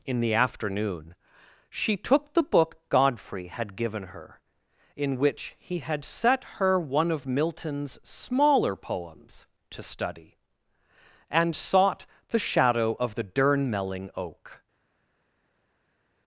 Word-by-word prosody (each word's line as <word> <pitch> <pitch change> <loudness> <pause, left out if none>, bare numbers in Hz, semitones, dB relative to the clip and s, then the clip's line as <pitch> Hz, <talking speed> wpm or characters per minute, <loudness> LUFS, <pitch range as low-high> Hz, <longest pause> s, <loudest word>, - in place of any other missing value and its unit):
In 125 -3 -2
the 115 -1 +1
afternoon 105 -8 -1 0.6
she 215 - 0
took 285 +9 +1
the 335 - +4
book 165 - +3
Godfrey 115 -9 +1
had 100 +2 -7
given 110 -2 -3
her, 90 - -15 0.5
in 140 -2 -2
which 145 +2 0
he 180 -1 -5
had 150 -1 -4
set 255 - +2
her 190 -2 +3
one 160 +1 +1
of 145 -4 -3
Milton's 145 0 -3
smaller 275 - +2
poems 85 -4 -9 0.2
to - - -11
study, - - -7 0.9
and 165 +1 +2
sought 190 +4 +3 0.2
the 230 - +2
shadow 120 - +3
of 125 -2 -3
the 115 - -2
Durnmelling 100 -5 0
oak. 90 -4 -10
135 Hz, 120 wpm, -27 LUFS, 110-170 Hz, 0.9 s, the